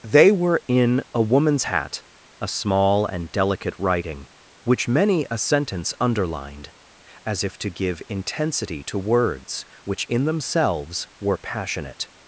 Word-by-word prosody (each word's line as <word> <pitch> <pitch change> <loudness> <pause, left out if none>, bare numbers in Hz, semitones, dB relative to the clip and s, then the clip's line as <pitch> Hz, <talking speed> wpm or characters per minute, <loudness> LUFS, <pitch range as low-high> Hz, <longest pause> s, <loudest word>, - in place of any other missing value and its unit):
They 145 - +9
were 175 -4 +2
in 125 0 +3
a 115 - +2
woman's 140 +5 +3
hat, 75 -6 -2 0.3
a - - -5
small 100 +1 +2
and 85 -5 -6
delicate 95 -1 -1
writing, 85 -7 -2 0.3
which 125 +1 +2
many 165 +5 +3
a 115 - -3
sentence 115 - 0
underlined, 80 - -2 0.5
as - - -1
if - - -5
to 105 - -3
give 90 -2 -4
intensity 100 - -3
to - - -4
words 115 +5 0 0.2
which 100 -1 -3
in 120 +3 +1
themselves 150 - -1
were - - 0
passionate. - - -6
105 Hz, 135 wpm, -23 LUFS, 90-130 Hz, 0.5 s, They